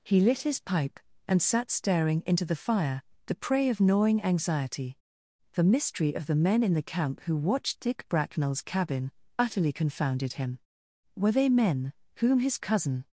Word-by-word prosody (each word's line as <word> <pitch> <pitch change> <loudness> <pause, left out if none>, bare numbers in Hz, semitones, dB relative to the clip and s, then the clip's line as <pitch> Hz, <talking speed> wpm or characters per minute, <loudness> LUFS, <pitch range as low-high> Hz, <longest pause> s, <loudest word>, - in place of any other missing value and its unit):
He 195 -2 +4
lit 240 +7 +4
his 295 -3 -1
pipe, 160 -7 -3 0.3
and 185 -2 +3
sat 235 +7 +2
staring 160 -4 +1
into 180 0 +1
the 170 - -1
fire, 150 - -1 0.2
the - - -2
prey 270 0 +1
of 230 -4 -2
gnawing 210 +2 +4
anxiety. 145 -7 -2 0.6
The 175 - +1
mystery 180 - +2
of 155 - -6
the 155 - 0
men 190 +10 +3
in 195 -6 +2
the 155 - +1
camp 150 -3 -4
who 165 -2 -2
watched 185 - -1
Dick 245 0 -4
Bracknell's 145 -3 -1
cabin, 140 -8 -3 0.3
utterly 215 -10 +1
confounded 140 -4 -2
him. 130 -2 -5 0.6
Were 205 +3 +2
they 270 +3 +3
men 165 - +2 0.2
whom 250 +2 +4
his 260 0 0
cousin 140 -12 -1
175 Hz, 170 wpm, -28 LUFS, 145-220 Hz, 0.6 s, He